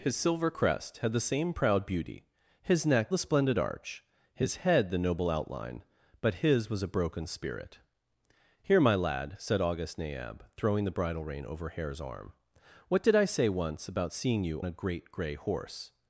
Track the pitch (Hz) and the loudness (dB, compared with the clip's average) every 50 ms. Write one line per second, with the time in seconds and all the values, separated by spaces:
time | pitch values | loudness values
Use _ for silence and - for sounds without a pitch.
0 | - 139 120 - - 170 170 165 165 160 - - 120 90 76 - - - - - | -2 -2 -2 0 0 0 0 2 0 -2 0 2 2 2 2 0 -4 -14 -8 -4
1 | - 113 110 117 - - 139 139 165 175 165 - 139 117 101 98 98 - 95 85 | -2 0 0 0 0 0 0 0 0 -2 -2 0 2 4 4 2 2 0 -2 -4
2 | 69 - 50 - _ _ _ _ _ _ _ _ _ - 185 160 - 156 135 113 | -2 -4 -10 -14 _ _ _ _ _ _ _ _ _ 2 2 2 4 4 4 4
3 | 110 - 190 175 - - 156 143 139 135 123 98 67 50 50 - _ - - - | 4 2 -2 -2 0 2 2 2 4 4 2 2 0 0 -4 -8 _ -14 -16 -16
4 | _ _ _ _ _ _ _ - 135 - - - - 180 175 143 104 90 95 90 | _ _ _ _ _ _ _ -2 -2 -2 -2 -2 2 4 4 4 4 2 0 0
5 | 90 90 87 82 90 85 80 78 - - 65 60 55 62 60 58 - _ _ _ | 2 2 2 2 0 0 0 0 -2 -4 -8 -8 -8 -10 -10 -12 -16 _ _ _
6 | _ _ _ _ - 113 92 - - 156 139 120 107 - 110 95 98 90 - 98 | _ _ _ _ -2 -2 0 2 2 4 4 4 2 -2 -4 -4 -4 -2 0 0
7 | 87 82 - 87 80 80 - - - 69 60 50 50 - - - _ _ _ _ | 0 0 -2 -6 -6 -6 -8 -6 -6 -6 -6 -6 -10 -14 -18 -20 _ _ _ _
8 | _ _ _ _ _ _ _ _ _ _ _ _ _ - 196 190 143 117 104 95 | _ _ _ _ _ _ _ _ _ _ _ _ _ 4 6 8 8 6 6 4
9 | 87 80 69 65 69 73 98 - - - 113 95 90 87 87 82 82 - - - | 2 0 -2 -2 -6 -8 -10 -12 -2 0 0 2 2 0 0 -2 -4 -6 -6 -6
10 | 80 78 71 64 62 57 55 55 - _ _ - - 107 104 104 104 95 82 - | -6 -6 -6 -8 -8 -10 -12 -14 -18 _ _ -2 0 0 2 2 0 -2 -2 -2
11 | 87 85 82 80 78 76 71 71 67 - 78 78 82 80 - - 82 73 71 76 | -2 -2 -2 -4 -6 -6 -6 -8 -8 -8 -8 -8 -8 -8 -6 -6 -6 -6 -6 -8
12 | 76 65 58 50 50 50 - _ _ _ _ _ _ - - - _ _ 180 190 | -8 -10 -10 -12 -14 -16 -18 _ _ _ _ _ _ -20 -20 -20 _ _ -2 2
13 | - 233 208 214 202 185 - - 127 107 95 90 85 80 78 - - - 92 98 | 4 4 6 6 4 2 2 2 2 2 2 0 -2 -2 -4 -6 -10 -6 -4 -4
14 | 87 82 - - - 131 117 107 92 82 78 76 - 90 82 - - 95 87 85 | -2 -2 -4 -2 0 0 0 2 0 -2 -2 -4 -4 -6 -6 -4 -4 -4 -4 -4
15 | _ - - - 87 76 73 - - 104 92 - - - - - - - _ _ | _ -12 -8 -6 -4 -4 -6 -4 -4 -4 -2 -2 -4 -10 -12 -14 -14 -16 _ _
16 | _ | _